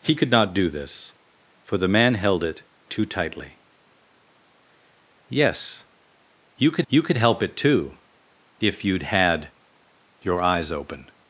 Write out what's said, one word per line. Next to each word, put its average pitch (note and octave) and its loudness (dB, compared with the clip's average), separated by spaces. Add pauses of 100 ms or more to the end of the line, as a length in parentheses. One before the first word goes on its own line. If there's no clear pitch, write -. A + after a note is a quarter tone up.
He D#3 0
could C#3+ 0
not G#2+ 4
do F#2 2
this, C#2+ -10 (480)
for - -4
the F2+ 0
man A2+ 4
held F#2+ 0
it D#2+ -6 (260)
too G#2+ -2
tightly. D#2 -8 (1700)
"Yes, - -2 (720)
you D3+ 4
could - -2
you D3+ 4
could D3+ -2
help A2+ 2
it - -4
too, G#2 0 (600)
if G#2 -2
you'd F#2 0
had E2+ 0 (720)
your F2+ -2
eyes F2 0
open!" C#2 -10 (180)